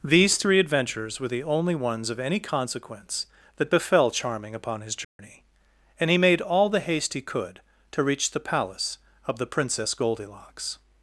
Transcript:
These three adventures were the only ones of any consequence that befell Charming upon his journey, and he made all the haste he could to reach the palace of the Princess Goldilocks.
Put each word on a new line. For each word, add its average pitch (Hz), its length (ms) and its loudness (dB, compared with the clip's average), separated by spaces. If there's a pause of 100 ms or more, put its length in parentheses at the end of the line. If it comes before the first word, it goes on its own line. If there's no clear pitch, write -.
These 180 340 6
three 190 220 4
adventures 131 600 -2
were 131 80 -6
the 123 160 -4
only 165 320 0
ones 117 340 -2
of 113 100 -4
any 143 200 -2
consequence - 880 -6 (300)
that 147 120 0
befell 165 400 4
Charming 110 460 -6
upon 110 260 -6
his 107 140 -8
journey, - 480 -16 (560)
and 165 100 0
he 175 80 6
made 180 240 6
all 190 280 2
the 202 100 0
haste 160 340 -4
he 135 80 -6
could - 400 -6 (300)
to 147 120 0
reach 135 280 0
the - 80 -4
palace 104 580 -4 (280)
of 120 140 -4
the 123 80 -2
Princess 120 460 -2
Goldilocks. 104 840 -6 (240)